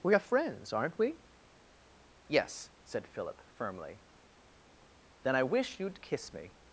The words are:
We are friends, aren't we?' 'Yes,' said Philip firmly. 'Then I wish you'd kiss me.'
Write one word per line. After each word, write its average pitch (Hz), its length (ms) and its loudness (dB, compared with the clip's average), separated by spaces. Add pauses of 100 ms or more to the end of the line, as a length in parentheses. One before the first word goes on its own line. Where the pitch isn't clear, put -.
We 202 120 8
are 202 80 8
friends, 254 520 0
aren't 120 240 0
we?' 262 200 2 (1120)
'Yes,' - 420 0 (140)
said - 200 -4
Philip - 460 -8
firmly. 92 480 -8 (1200)
'Then 131 120 2
I 131 80 4
wish 220 380 0
you'd 190 200 -6
kiss - 320 -6
me.' 85 200 -12 (200)